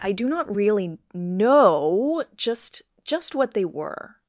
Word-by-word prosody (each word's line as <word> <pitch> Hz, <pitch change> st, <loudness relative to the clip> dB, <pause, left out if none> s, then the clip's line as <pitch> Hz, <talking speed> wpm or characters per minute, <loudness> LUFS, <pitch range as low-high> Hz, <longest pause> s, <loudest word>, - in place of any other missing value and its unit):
I 195 Hz, -, -2 dB
do 230 Hz, +5 st, -3 dB
not 305 Hz, -8 st, -3 dB
really 205 Hz, -5 st, 0 dB, 0.2 s
know 205 Hz, -, +3 dB
just 230 Hz, +2 st, -3 dB, 0.2 s
just 315 Hz, 0 st, -3 dB
what 260 Hz, -3 st, 0 dB
they 200 Hz, -4 st, 0 dB
were. 155 Hz, -2 st, -10 dB
215 Hz, 140 wpm, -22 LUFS, 180-275 Hz, 0.2 s, know